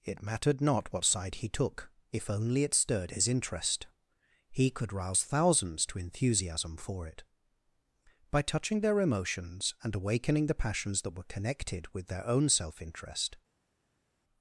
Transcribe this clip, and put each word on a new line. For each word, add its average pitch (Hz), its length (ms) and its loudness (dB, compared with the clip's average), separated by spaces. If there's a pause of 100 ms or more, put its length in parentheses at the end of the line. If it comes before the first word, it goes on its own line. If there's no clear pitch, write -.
It - 200 -8
mattered 123 380 0
not 139 300 2
what 90 140 -2
side 95 300 2
he 110 140 -6
took, - 420 -2 (200)
if - 180 -4
only 113 340 2
it 143 100 0
stirred 95 380 2
his 101 160 2
interest; - 580 -2 (640)
he 131 220 2
could 110 200 -6
rouse 95 320 0
thousands 139 600 4
to - 140 -8
enthusiasm 90 760 0
for 90 320 -8
it - 140 -14 (1080)
by 143 100 4
touching 202 400 0
their 208 180 4
emotions 95 840 0
and 110 100 -2
awakening 120 540 2
the 156 120 0
passions 104 440 0
that 85 120 -6
were 90 160 -12
connected 101 600 -4
with 90 140 -6
their 95 180 -6
own 131 240 4
self - 320 0
interest. - 560 -8 (1040)